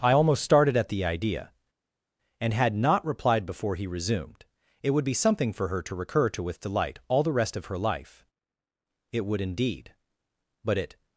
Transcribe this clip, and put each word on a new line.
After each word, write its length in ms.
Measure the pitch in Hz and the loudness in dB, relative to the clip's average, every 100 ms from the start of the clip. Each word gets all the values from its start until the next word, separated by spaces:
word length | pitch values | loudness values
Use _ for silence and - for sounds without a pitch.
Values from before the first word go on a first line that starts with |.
I 100 | 123 | 6
almost 320 | 135 160 139 | 6 4 2
started 340 | - 147 147 123 | 6 6 6 2
at 100 | 110 | 0
the 160 | 101 | -2
idea, 480 | 87 85 110 78 - _ _ _ _ _ _ _ _ _ | -2 0 -2 -4 -8 _ _ _ _ _ _ _ _ _
and 140 | 113 | -2
had 200 | 110 123 | 2 0
not 320 | 104 127 196 160 | 2 2 2 -2
replied 400 | 135 127 113 90 | -2 2 2 -2
before 300 | 87 107 90 | -6 -4 -4
he 100 | 98 | -4
resumed: 600 | 87 85 107 73 - - _ _ _ | -4 -2 -2 -4 -16 -20 _ _ _
"It 100 | 139 | -2
would 120 | 143 | 0
be 100 | 135 | 0
something 380 | 127 220 214 120 | 0 0 2 -2
for 160 | - 92 | -2 -2
her 140 | 92 | -2
to 140 | - 90 | -4 -8
recur 340 | 90 151 117 | -2 0 0
to 140 | - | -2
with 180 | 87 - | -6 -6
delight 380 | 104 101 78 - _ | -4 -2 -2 -6 _
all 120 | 131 | 0
the 140 | 151 131 | 0 0
rest 220 | 107 - | -2 -4
of 80 | - | -8
her 120 | 90 | -4
life." 480 | 107 78 - - _ _ _ _ _ _ _ _ _ | -2 -4 -8 -20 _ _ _ _ _ _ _ _ _
"It 140 | 120 101 | -6 -2
would 160 | 104 | -4
indeed. 520 | 92 90 127 71 - _ _ _ _ _ _ _ | -4 -2 -4 -4 -14 _ _ _ _ _ _ _
But 140 | 110 98 | -2 -2
it 180 | 85 - _ | -4 -12 _